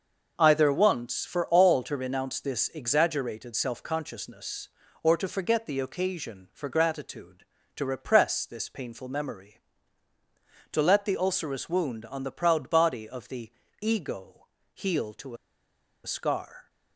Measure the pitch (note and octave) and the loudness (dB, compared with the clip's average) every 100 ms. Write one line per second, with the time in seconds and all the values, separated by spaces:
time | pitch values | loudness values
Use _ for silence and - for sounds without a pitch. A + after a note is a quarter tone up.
0 | _ _ _ - D#3+ D3+ D3+ C#3+ G3+ C3 | _ _ _ 4 6 6 4 6 4 2
1 | B2 - - F3 E3+ E3+ F#3+ C3+ A#2+ C#3 | -4 -10 -4 -4 2 6 6 4 0 -4
2 | B2+ C3+ C3+ - C#3 A#2+ - D#3+ A#2 C#3+ | -2 -2 -4 -6 -4 -4 -4 -6 0 2
3 | E3 D3 B2 G#2+ B2 - C3+ A#2+ - D#3+ | 2 0 -4 -6 -8 -4 -4 -4 -4 -4
4 | D3+ G#2+ - G2 - - - _ _ _ | -4 -12 -12 -12 -12 -12 -14 _ _ _
5 | D#3+ E3 F#3 - F3+ A3+ A3 C3+ C3 - | 2 4 0 -2 0 0 0 -4 -4 -4
6 | F#3 F3+ B2+ G2 F#2 _ C#3+ D#3 E3 D3+ | -4 -4 -10 -12 -18 _ -2 2 2 0
7 | C3 A#2 G2+ F2+ _ _ _ - C3+ C3 | -10 -14 -14 -20 _ _ _ -6 -4 -4
8 | - G#3+ C#3 - - A#2 - - B2 A2+ | 6 6 6 -2 -6 -10 -10 -8 -10 -10
9 | B2+ C#3 D3 G2+ G2+ _ _ _ _ _ | -6 -4 -4 -8 -14 _ _ _ _ _
10 | _ _ _ _ _ - _ - D3+ G3+ | _ _ _ _ _ -20 _ 0 4 4
11 | G#3 F#3+ F#3+ - D3+ C3+ - F3+ D3+ A2+ | 2 0 0 -2 -4 -6 -2 -2 0 -4
12 | A2 C#3 C3+ - E3+ D#3+ B2+ E3 E3 B2 | -8 -6 -6 0 2 2 2 4 4 0
13 | A2 B2+ - B2+ A2+ _ _ _ G#3+ A3 | -8 -10 -8 -10 -10 _ _ _ -2 -2
14 | C#3 G#2 F#2 - _ _ _ - G3 D#3+ | -2 -8 -10 -20 _ _ _ -6 -2 0
15 | A2 - C#3 A#2 _ _ _ _ _ _ | -2 -8 -12 -12 _ _ _ _ _ _
16 | - - D3+ B2 F#2+ - - _ _ | -12 -4 -2 -2 -6 -18 -20 _ _